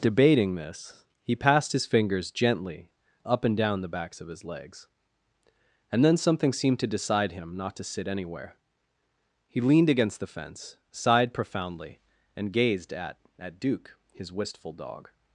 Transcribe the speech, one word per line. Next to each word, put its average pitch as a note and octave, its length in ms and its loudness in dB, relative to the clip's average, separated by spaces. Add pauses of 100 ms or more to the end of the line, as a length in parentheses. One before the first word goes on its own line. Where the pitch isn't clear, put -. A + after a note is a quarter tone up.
Debating A#2 540 4
this, - 500 -14 (160)
he A#2+ 140 -2
passed C#3+ 380 2
his C3+ 120 -2
fingers G2 460 0
gently F2+ 580 -2 (340)
up A#2+ 220 0
and A2 100 4
down G#2 260 0
the F2+ 140 -6
backs E2+ 240 -8
of E2+ 100 -12
his E2 140 -12
legs; - 440 -14 (1040)
and A#2+ 140 4
then E3 100 6
something D#3+ 380 2
seemed C3 260 0
to B2 80 -2
decide G#2 460 -2
him F2 240 -10
not F#2+ 180 -6
to - 80 -12
sit F#2 240 -8
anywhere. F2 480 -8 (920)
He - 100 -2
leaned D3+ 300 6
against A#2+ 320 2
the F#2+ 120 -10
fence, D#2 440 -14 (140)
sighed A#2+ 420 2
profoundly, F2+ 680 -8 (360)
and G2 160 -6
gazed G#2+ 400 0
at E2 280 -10 (200)
at F2 180 -14
Duke, B2+ 400 -4 (140)
his F2+ 220 -14
wistful F#2 400 -8
dog. C2+ 380 -14 (220)